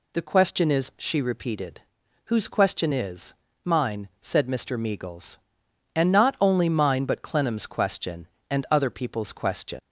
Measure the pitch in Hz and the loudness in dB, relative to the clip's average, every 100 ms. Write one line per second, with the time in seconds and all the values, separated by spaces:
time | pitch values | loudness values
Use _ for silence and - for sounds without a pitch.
0 | _ 165 - 190 185 - 160 139 131 _ | _ -8 2 2 4 2 2 2 -2 _
1 | - 151 123 120 127 104 90 - _ _ | -4 -2 -2 -4 -4 -4 -6 -10 _ _
2 | _ _ - 233 - - 196 - 156 135 | _ _ -2 0 0 2 4 4 0 0
3 | 101 90 - _ _ _ 175 165 123 104 | -4 -8 -16 _ _ _ 0 2 2 -4
4 | 101 _ - 160 127 127 - 120 113 101 | -10 _ 0 0 2 -4 -4 -4 -2 -4
5 | 90 87 - - _ _ _ _ _ 160 | -8 -12 -16 -20 _ _ _ _ _ 0
6 | 180 190 254 - 196 190 170 160 147 131 | 4 4 4 4 2 4 2 2 2 2
7 | 135 131 - 156 135 110 - - 98 - | 0 -4 -2 0 0 -2 -6 -2 -2 -2
8 | - 85 85 _ _ 139 - 151 131 - | -8 -8 -12 _ _ -4 2 0 0 -4
9 | 123 117 104 - 101 92 - 67 _ | -6 -4 -6 -4 -4 -4 -10 -12 _